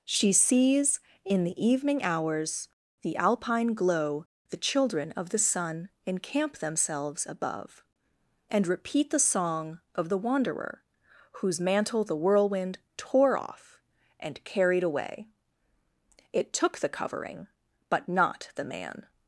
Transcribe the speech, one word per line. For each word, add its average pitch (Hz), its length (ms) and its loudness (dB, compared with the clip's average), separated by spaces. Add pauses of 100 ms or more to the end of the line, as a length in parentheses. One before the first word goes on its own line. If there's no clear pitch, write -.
She - 280 2
sees 262 640 4 (260)
in 196 180 2
the 170 220 -2
evening 269 380 2
hours 160 640 -2 (340)
the 165 160 -2
alpine 233 560 2
glow 165 520 0 (240)
the 165 80 -6
children 165 560 0
of 175 160 -6
the 220 80 0
Sun 170 520 -2 (160)
encamp 285 520 -2
themselves 156 680 -2
above, - 580 -8 (680)
and 202 180 2
repeat 285 440 0
the 302 80 2
song 160 600 0 (160)
of 165 140 -2
the 196 80 0
wanderer, 233 680 -2 (500)
whose 180 280 -2
mantle 208 420 2
the 180 140 -2
whirlwind 190 600 2 (180)
tore 262 400 4
off, - 420 -10 (400)
and - 240 -10
carried 180 400 2
away: 160 460 -4 (1040)
"it - 200 -2
took - 260 0
the - 100 -2
covering - 600 -8 (400)
but - 180 0
not 180 480 0
the 143 100 -8
man." 90 420 -12 (220)